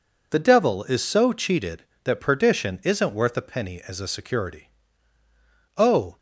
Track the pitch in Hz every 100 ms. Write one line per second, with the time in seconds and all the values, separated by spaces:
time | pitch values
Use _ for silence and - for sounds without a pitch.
0 | _ _ _ 156 170 247 156 92 104 127
1 | - 208 247 - - 175 92 82 _ _
2 | - 120 - 139 233 - 101 90 - 202
3 | 180 104 117 - - 131 98 87 - 90
4 | 95 - - 123 92 78 _ _ _ _
5 | _ _ _ _ _ _ _ - 233 190
6 | 90 -